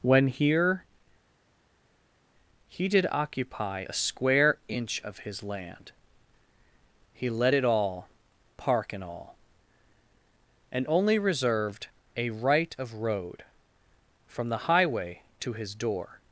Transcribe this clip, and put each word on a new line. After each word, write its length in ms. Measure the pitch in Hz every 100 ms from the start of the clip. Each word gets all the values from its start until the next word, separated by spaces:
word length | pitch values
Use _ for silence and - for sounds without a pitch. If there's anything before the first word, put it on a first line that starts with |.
When 260 | 127 131 135
here, 580 | - 147 156 180 185 - _ _ _ _ _ _ _ _ _ _ _ _ _ _ _ _ _ _
he 200 | - 185
did 180 | 196 175
occupy 760 | 143 151 - 123 - 104 95 92
a 60 |
square 680 | - - - 131 135 151 - -
inch 320 | 123 117 -
of 160 | 107 104
his 240 | 110 98
land! 500 | 101 101 90 92 104 _ _ _ _ _ _ _ _ _ _ _ _
He 180 | - 127
let 240 | 113 123
it 120 | 139
all, 460 | 127 113 101 92 - _ _ _ _ -
park 360 | - 120 104
and 120 | 101
all; 320 | 90 85 - - _ _ _ _ _ _ _ _ _ _ _ _ _
and 140 | 127 131
only 320 | 165 208 214
reserved 720 | 202 143 127 110 107 101 - _ _ -
"a 140 | 120
right 440 | 110 127 151 165 -
of 160 | 127
road" 480 | 113 113 104 87 - - _ _ _ _ _ _ _ _
from 220 | - 120
the 80 | 113
highway 640 | - 170 175 113 87 90 _ _
to 120 | 131
his 220 | 110 101
door. 460 | 104 117 98 87 - _